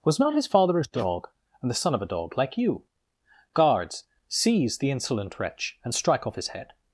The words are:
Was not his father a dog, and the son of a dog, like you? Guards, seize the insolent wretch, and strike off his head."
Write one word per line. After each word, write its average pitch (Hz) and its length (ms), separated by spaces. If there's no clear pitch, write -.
Was - 160
not 294 140
his 294 140
father 180 320
a 156 40
dog, 90 440
and 127 80
the 120 60
son 170 180
of 107 80
a 98 60
dog, 85 300
like 135 200
you? 226 260
Guards, 120 520
seize 185 500
the 139 120
insolent 117 500
wretch, - 440
and 120 100
strike - 340
off 113 100
his 95 120
head." - 240